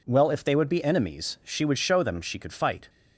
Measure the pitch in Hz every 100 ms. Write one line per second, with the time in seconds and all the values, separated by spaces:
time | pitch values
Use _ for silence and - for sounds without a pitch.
0 | - 127 147 143 - 143 147 175 143 170
1 | 92 73 - - - - 151 139 - 185
2 | 165 85 - - - - 147 - - _
3 | _